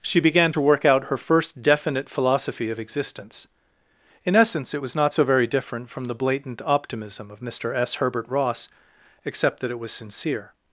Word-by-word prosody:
She 175 - +3
began 165 0 +5
to 155 - -1
work 145 0 +4
out 135 0 +5
her 135 - -2
first 160 -2 +1
definite 145 -1 +2
philosophy 130 -4 0
of 115 - -6
existence. 115 +6 -5 0.8
In 180 - +1
essence 215 - +5
it 145 -2 -4
was 130 -3 -5
not 150 -1 +2
so 150 0 +4
very 130 -3 +3
different 120 -1 -4
from 125 0 -9
the 120 - -5
blatant 130 0 -3
optimism 110 -8 -3
of 105 +3 -18
Mister 115 -1 -4
S. 120 0 +1
Herbert 125 -3 -2
Ross 125 -3 -1 0.6
except - - 0
that 125 - -4
it 120 - -6
was 115 -1 -5
sincere. 105 -3 -2
130 Hz, 185 wpm, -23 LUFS, 120-145 Hz, 0.8 s, began